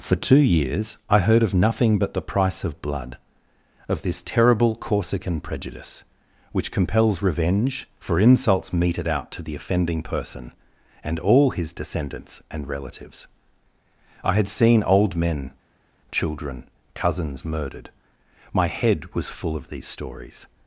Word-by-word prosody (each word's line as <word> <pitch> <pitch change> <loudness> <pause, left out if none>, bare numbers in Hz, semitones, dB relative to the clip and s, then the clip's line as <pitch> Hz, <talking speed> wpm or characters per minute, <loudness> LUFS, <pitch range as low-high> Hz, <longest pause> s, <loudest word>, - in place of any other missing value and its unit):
For - - +1
two 135 - +6
years 90 - +2
I 105 - +7
heard 110 +4 +4
of 105 -4 +1
nothing 110 +3 +3
but 100 0 -2
the 95 - -2
price 95 +3 0
of 80 -4 -5
blood, 70 -4 -6 0.7
of - - -2
this - - 0
terrible 115 -1 +4
Corsican 95 -6 -2
prejudice - - -8 0.5
which - - -2
compels 105 +1 +2
revenge 95 - 0
for 85 -3 -2
insults 110 -3 +5
meted 85 -1 0
out 75 -4 -2
to - - -7
the 75 - -8
offending 85 +1 -2
person - - -5 0.5
and 80 +1 -3
all 130 +8 +5
his 85 -6 -3
descendants 70 - -4
and 75 -3 -7
relatives. 70 -2 -9 1.0
I 100 - +2
had 105 -1 +2
seen 115 +1 +5
old 95 -1 +3
men, 80 -5 -2 0.6
children, 75 -5 -4 0.2
cousins 75 -6 -3
murdered; 80 -3 -6 0.6
my - - +3
head - - -1
was - - -1
full 80 - -5
of 75 - -8
these - - -6
stories. - - -4
90 Hz, 140 wpm, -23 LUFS, 80-105 Hz, 1.0 s, I